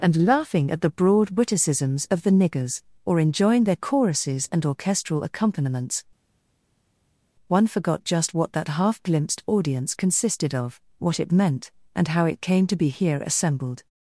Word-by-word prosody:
And 170 -2 +4
laughing 225 - +2
at 160 0 -3
the 170 - +2
broad 190 +4 +3
witticisms 150 - +1
of 185 -4 -1
the 200 - +2
niggers, 150 -10 +2 0.2
or 175 -2 +2
enjoying 200 +10 +3
their 190 -3 +2
choruses 155 - 0
and 165 -3 -1
orchestral 155 +1 -2
accompaniments, 140 - -2 1.4
one 190 +5 +4
forgot 180 -7 -2
just 170 0 0
what 165 0 -1
that 155 -1 -4
half 190 +9 0
glimpsed 160 -4 -1
audience 145 - -1
consisted 180 - 0
of; 125 -1 -5 0.2
what 170 -2 -1
it 175 - -4
meant, 175 -8 +1 0.2
and 170 -2 0
how 170 +1 +2
it 160 - -2
came 185 +1 +2
to 200 - -1
be 165 -5 +1
here 145 +1 -1
assembled. 140 -7 -2
170 Hz, 160 wpm, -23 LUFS, 145-190 Hz, 1.4 s, And